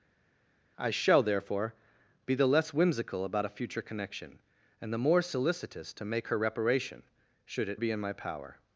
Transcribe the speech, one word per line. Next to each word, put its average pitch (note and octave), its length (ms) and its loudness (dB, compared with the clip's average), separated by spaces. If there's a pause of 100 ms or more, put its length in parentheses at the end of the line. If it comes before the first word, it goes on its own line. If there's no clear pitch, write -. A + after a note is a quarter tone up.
(760)
I A#2+ 120 0
shall, D3+ 320 6
therefore, G#2 520 0 (520)
be C3 80 0
the C3 140 4
less D3+ 260 2
whimsical A#2+ 500 0
about G2+ 220 0
a G2+ 40 -6
future A2+ 320 -6
connection, G2 580 -10 (420)
and G#2+ 100 -6
the A2+ 60 -2
more D#3+ 240 4
solicitous C3 720 -4
to - 100 -10
make A2+ 240 -4
her A2+ 100 0
reparation, A2+ 680 0 (420)
should G#2+ 220 -4
it G2+ 100 -6
be A2+ 160 0
in G#2+ 80 -2
my G2+ 120 -2
power. D2 460 -8 (180)